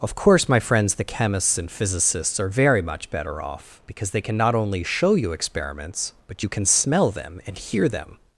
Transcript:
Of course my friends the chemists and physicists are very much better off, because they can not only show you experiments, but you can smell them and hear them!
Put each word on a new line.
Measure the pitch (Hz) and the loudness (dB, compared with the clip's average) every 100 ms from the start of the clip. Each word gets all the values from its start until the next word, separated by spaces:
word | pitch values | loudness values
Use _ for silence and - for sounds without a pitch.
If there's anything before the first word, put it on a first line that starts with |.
Of | - | -6
course | - 202 185 - | 2 6 6 6
my | 120 | 2
friends | - 113 101 | 4 2 2
the | - | -2
chemists | - - 110 98 - - | -6 -2 0 0 0 -2
and | 87 | -4
physicists | - 101 90 - 87 78 - | -4 -2 0 0 0 -2 -2
are | 95 | -2
very | 104 139 117 | 2 4 4
much | 82 76 - | 0 -8 -6
better | 82 76 76 | -6 -6 -6
off, | 69 69 - - | -8 -10 -14 -20
because | - - 101 | -18 -8 -4
they | 107 | -4
can | - | -2
not | 107 113 | 2 2
only | 117 104 92 | 2 0 -2
show | 85 - 180 | -4 2 4
you | 208 98 | 4 2
experiments, | 80 - 82 71 73 76 - - _ - | -4 -4 -4 -6 -8 -10 -8 -8 _ -18
but | 95 | -6
you | 104 | -4
can | - | 0
smell | 98 - 135 170 143 | 2 2 2 2 2
them | - - 87 | 0 -10 -12
and | - 95 | -14 -12
hear | - 190 165 | -4 0 2
them! | 82 - - _ | 0 -10 -20 _